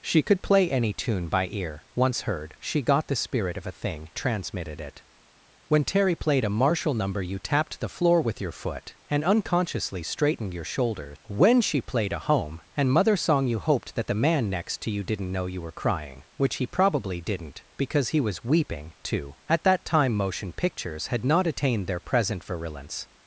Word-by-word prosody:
She 160 -3 +3
could 200 -2 +3
play 195 -3 +5
any 120 -6 +1
tune 95 -6 -2
by 95 +3 +1
ear, 80 -6 -6
once 125 -2 +2
heard. 80 -5 -5
She 150 - -1
got 140 +4 +3
the 140 - 0
spirit 105 -7 -1
of - - -8
a - - -8
thing, 80 0 -6
transmitted 90 - -4
it. 75 -2 -12 0.6
When 150 -1 +4
Terry 195 +1 +3
played 140 -7 +1
a - - 0
martial 140 +8 +2
number 100 -3 -2
you 95 +1 -4
tapped 145 +12 0
the - - -4
floor 175 -1 +4
with 115 -7 -3
your 90 -4 -4
foot, - - -8
and 145 0 +1
unconsciously 175 - +1
straightened 110 - -1
your 85 -1 -6
shoulders. 100 - -3
When 195 - +6
she 150 - +1
played 110 -4 -2
a - - -5
home 80 +2 +1
and 140 -3 +2
mother 195 +8 +5
song 145 -6 +3
you 115 -2 0
hoped 85 - 0
that - - -2
the - - 0
man 140 -1 +2
next 90 -3 -4
to 110 - -3
you 100 -1 -3
didn't 95 -2 -3
know 95 -1 -2
you 90 0 -6
were 80 -1 -10
crying 75 -7 -2
(which 135 -1 +1
he 130 - -1
probably 120 - +1
didn't, 85 -6 -6
because 140 -1 0
he 155 - +2
was 105 -8 -3
weeping, 115 - 0
too). 70 0 -4
At 165 0 +2
that 185 -1 +4
time 145 -8 +3
motion 95 -2 -2
pictures 90 - -3
had 120 -2 -2
not 165 +8 +4
attained 130 - 0
their 90 -1 -3
present 105 -4 0
virulence. 80 -5 -7
110 Hz, 200 wpm, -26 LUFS, 90-150 Hz, 0.6 s, When